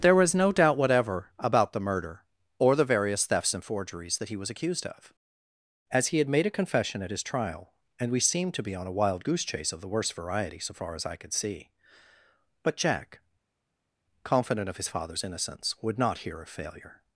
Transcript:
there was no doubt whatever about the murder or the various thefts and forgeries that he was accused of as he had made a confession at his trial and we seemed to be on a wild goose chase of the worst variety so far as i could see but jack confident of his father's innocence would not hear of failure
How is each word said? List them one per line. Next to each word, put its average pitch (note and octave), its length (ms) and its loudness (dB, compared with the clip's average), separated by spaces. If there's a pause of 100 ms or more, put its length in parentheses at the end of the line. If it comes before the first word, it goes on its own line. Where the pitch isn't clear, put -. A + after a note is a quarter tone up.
there F3+ 140 8
was F#3 180 6
no F#3+ 180 4
doubt D#3 260 6
whatever B2 600 2
about A2+ 360 4
the A2 60 -2
murder F#2 460 -2 (320)
or C3 200 6
the D3+ 80 4
various G2+ 420 2
thefts - 260 0
and F2+ 80 -6
forgeries F#2 560 -6
that G#2+ 120 -8
he G#2+ 80 -6
was G2 120 -6
accused E3 380 -6
of - 260 -14 (800)
as B2+ 160 2
he D#3+ 120 0
had C#3+ 100 2
made D3+ 180 2
a G#3 40 0
confession A#2 520 0
at F#2+ 80 -6
his G2 100 -4
trial F#2+ 520 -6 (260)
and A#2+ 100 -2
we B2 120 2
seemed F3 320 0
to A#2+ 100 -6
be G2 120 -6
on F#2 120 -8
a F#2 100 -4
wild G2 280 2
goose E3+ 200 0
chase - 300 -6
of E2+ 80 -14
the F#2+ 80 -10
worst G#2+ 240 -2
variety F2 460 -4
so - 160 -10
far E2+ 200 -8
as D#2 120 -8
i E2+ 100 -6
could - 160 -12
see - 380 -6 (920)
but D#3+ 140 0
jack - 440 -2 (1040)
confident A#2 440 0
of F#2 60 -8
his - 140 -8
father's E2 340 -6
innocence - 600 -6
would A2 160 -2
not A2+ 280 0
hear D#2+ 140 -8
of D#2 80 -16
failure D#2+ 520 -14 (140)